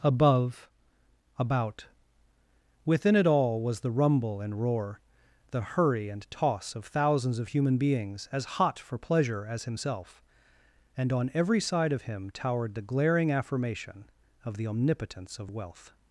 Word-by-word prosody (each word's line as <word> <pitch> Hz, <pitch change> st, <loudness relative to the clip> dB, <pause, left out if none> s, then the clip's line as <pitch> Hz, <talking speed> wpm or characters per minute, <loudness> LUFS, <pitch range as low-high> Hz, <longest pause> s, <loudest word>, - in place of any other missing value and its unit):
Above, 130 Hz, -3 st, +4 dB, 0.7 s
about, 120 Hz, -4 st, -1 dB, 1.0 s
within 165 Hz, +6 st, +5 dB
it 200 Hz, -4 st, +6 dB
all 130 Hz, -7 st, +4 dB
was 115 Hz, -3 st, -3 dB
the 125 Hz, -, -2 dB
rumble 125 Hz, -6 st, +2 dB
and 105 Hz, 0 st, -6 dB
roar, 110 Hz, -3 st, -2 dB, 0.5 s
the 125 Hz, -, -2 dB
hurry 115 Hz, -, +1 dB
and 105 Hz, 0 st, -10 dB
toss 125 Hz, -, -1 dB
of 110 Hz, -2 st, -10 dB
thousands 145 Hz, -5 st, +1 dB
of 120 Hz, -2 st, -5 dB
human 140 Hz, -3 st, +3 dB
beings 115 Hz, -8 st, -1 dB
as 135 Hz, -2 st, -5 dB
hot 185 Hz, -2 st, +2 dB
for 125 Hz, -, -9 dB
pleasure 115 Hz, -8 st, 0 dB
as 115 Hz, 0 st, -7 dB
himself, 115 Hz, -4 st, -6 dB, 0.7 s
and 130 Hz, 0 st, -1 dB
on 125 Hz, 0 st, 0 dB
every 180 Hz, +7 st, +3 dB
side 165 Hz, -4 st, +1 dB
of 130 Hz, -6 st, -2 dB
him 100 Hz, -4 st, -8 dB
towered 120 Hz, -1 st, -3 dB
the 105 Hz, -3 st, -8 dB
glaring 160 Hz, +5 st, +3 dB
affirmation 120 Hz, -6 st, -3 dB, 0.4 s
of 115 Hz, -3 st, -6 dB
the 110 Hz, +1 st, -4 dB
omnipotence 110 Hz, -4 st, -2 dB
of 100 Hz, -2 st, -11 dB
wealth. 100 Hz, -5 st, -12 dB
125 Hz, 150 wpm, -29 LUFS, 110-145 Hz, 1.0 s, it